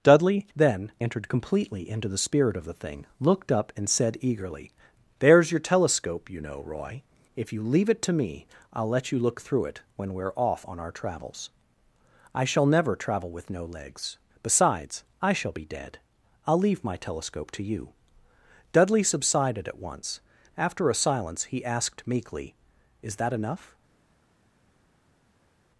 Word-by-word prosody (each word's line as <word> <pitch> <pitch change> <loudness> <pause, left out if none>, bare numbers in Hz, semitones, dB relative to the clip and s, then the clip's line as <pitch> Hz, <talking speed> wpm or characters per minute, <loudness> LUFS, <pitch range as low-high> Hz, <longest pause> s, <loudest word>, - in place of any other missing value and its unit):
Dudley 185 +8 +8
then 110 -10 +3
entered 115 -2 -4
completely 120 - -2
into 110 +1 -5
the 95 0 -6
spirit 125 +1 +2
of 90 - -7
the 85 +2 -10
thing 70 -1 -12
looked 180 +6 +3
up 105 - 0
and 100 -1 -6
said 115 +2 +3
eagerly, 110 -8 -5 0.5
"There's 165 +4 +9
your 160 - +2
telescope, 160 - +2
you 90 -4 -11
know, 70 -2 -11
Roy! 80 - -10 0.3
If 115 -3 -7
you 110 -1 -5
leave 160 - +3
it 225 -1 +3
to 180 - +1
me, 105 - -3 0.3
I'll 110 -1 -3
let 125 +3 -1
you 135 - +1
look 120 0 -1
through - - -1
it - - -12
when 95 -1 -7
we're 95 0 -5
off 125 0 -1
on 90 -2 -11
our 85 0 -9
travels." - - -9 0.8
"I 130 - 0
shall 140 +2 +3
never 165 +4 +4
travel 90 -4 -4
with 85 +4 -13
no 85 -3 -7
legs 80 -5 -10 0.3
besides - - +3 0.2
I - - +3
shall - - -2
be 80 - -11
dead. - - -13 0.5
I'll 160 +2 +4
leave 195 -2 +1
my 90 - -4
telescope 80 -3 -8
to 100 - -7
you." 105 0 -7 0.8
Dudley 200 +6 +6
subsided 135 - +2
at - - -9
once; - - -8 0.4
after - - 0
a - - 0
silence - - 0
he 125 -1 -7
asked 120 -1 -2
meekly, 120 -1 -6 0.4
"Is 110 -2 -8
that 115 +4 -2
enough?" 110 -3 -6
115 Hz, 165 wpm, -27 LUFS, 95-150 Hz, 0.8 s, There's